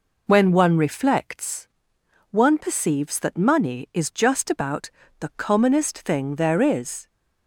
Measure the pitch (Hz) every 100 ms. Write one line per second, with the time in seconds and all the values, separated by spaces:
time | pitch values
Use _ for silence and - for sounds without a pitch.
0 | _ _ - 202 190 180 180 165 151 -
1 | 269 208 - - - - - _ _ _
2 | _ _ _ 202 262 311 - - 185 143
3 | 147 - 151 - 214 294 156 123 - 175
4 | 156 - 233 269 - 311 139 151 - _
5 | _ _ 156 - - 208 254 285 294 -
6 | - 147 135 143 160 160 294 123 123 -
7 | - _ _ _